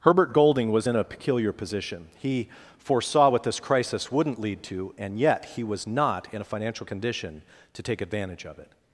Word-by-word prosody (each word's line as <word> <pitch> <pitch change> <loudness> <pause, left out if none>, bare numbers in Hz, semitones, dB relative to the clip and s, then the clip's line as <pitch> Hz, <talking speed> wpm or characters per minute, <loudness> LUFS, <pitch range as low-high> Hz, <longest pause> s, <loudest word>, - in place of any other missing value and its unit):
Herbert 175 +2 +6
Golding 150 -7 +6
was 110 +3 +2
in 120 - +2
a 110 - +3
peculiar 120 -5 -1
position. 100 -6 -7
He 130 -4 -3 0.3
foresaw 140 +2 +5
what 120 -3 +2
this 115 - -1
crisis 130 -3 0
wouldn't 145 -3 +1
lead 105 -3 -5
to, 95 0 -8
and 100 +1 -7
yet 155 +3 +3
he 120 - -4
was 105 -2 -5
not 145 +7 0
in 110 - -7
a - - -8
financial 110 +1 -6
condition 95 -7 -6 0.3
to - - -12
take - - -3
advantage 95 -6 -6
of - - -15
it. - - -20
115 Hz, 195 wpm, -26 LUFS, 105-135 Hz, 0.3 s, Herbert